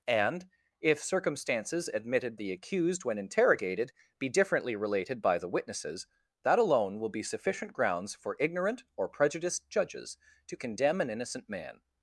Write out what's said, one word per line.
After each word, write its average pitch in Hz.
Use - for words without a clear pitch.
And, 123
if 156
circumstances 160
admitted 117
the 104
accused 170
when 113
interrogated, 104
be 131
differently 139
related 101
by 92
the 87
witnesses, 95
that 170
alone 113
will 110
be 107
sufficient -
grounds 98
for -
ignorant 180
or 95
prejudiced 165
judges -
to -
condemn 135
an 135
innocent 117
man. 85